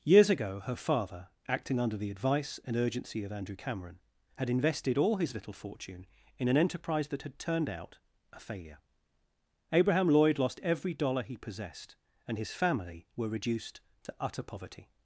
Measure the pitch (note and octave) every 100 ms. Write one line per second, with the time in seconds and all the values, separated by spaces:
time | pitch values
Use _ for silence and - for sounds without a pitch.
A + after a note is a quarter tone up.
0 | C#3+ G3 G#3 D#3 G#2 G2 - B2 - C3+
1 | G2 F2+ F#2 _ - B2 - B2+ A#2+ G#2
2 | G2+ G2 C3+ C#3+ C#3 - - A#2 A#2+ A#2
3 | - A2+ G2+ G#2 F#2+ G2 - G#2 F2+ E2+
4 | _ _ _ - B2 B2+ C#3+ D3+ C3+ B2
5 | F#3 G3 D3+ G#2+ - - G2+ G#2+ - F2+
6 | F#2+ _ _ _ B2 C3+ F3 E3+ - D#3
7 | D3 C#3 C3+ - - E3 C3+ E2+ F2+ -
8 | _ _ _ - - G2+ D#2+ D2 _ _
9 | _ _ _ _ _ _ _ E3 F3+ F3
10 | F3+ D3+ D#3 D3 B2+ - F3 E3 F#3 -
11 | C#3+ C3 G#2+ B2+ - G2+ F#2 - - -
12 | _ _ - A2 G#2+ - F3+ C3+ F2 E2
13 | _ - A2 G#2+ A#2+ A2+ - - _ _
14 | - - C3 - - F#2+ F#2 - - _